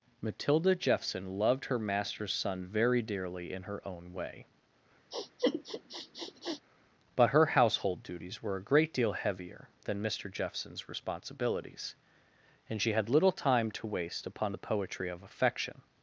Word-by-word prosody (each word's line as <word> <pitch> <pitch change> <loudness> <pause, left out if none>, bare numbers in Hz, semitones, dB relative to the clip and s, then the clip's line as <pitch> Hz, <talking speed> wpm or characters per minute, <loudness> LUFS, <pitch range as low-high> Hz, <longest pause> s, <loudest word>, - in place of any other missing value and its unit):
Matilda 155 - +3
Jeffson 95 - +1
loved 105 +7 +2
her 125 - +1
master's 100 -1 -1
son 95 -2 -1
very 115 +6 +3
dearly 95 -5 -5
in 95 0 -6
her 100 +2 -7
own 90 -2 -9
way; 90 - -8 2.7
but 120 - +7
her 155 +3 +8
household 110 - +4
duties 90 +5 -9
were 100 -3 -2
a 95 - -7
great 155 +8 +5
deal 115 -5 +2
heavier 90 -2 -4 0.2
than 100 0 -2
Mister 105 -2 -2
Jeffson's - - -5
responsibilities, - - -4 0.7
and 110 -2 -3
she 115 - +4
had 110 0 +1
little 155 +9 +7
time 125 -9 +3
to 110 - -6
waste 85 -5 -3
upon - - -3
the - - -9
poetry 95 -3 -2
of 90 0 -7
affection. 95 - 0
105 Hz, 140 wpm, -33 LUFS, 95-120 Hz, 2.7 s, her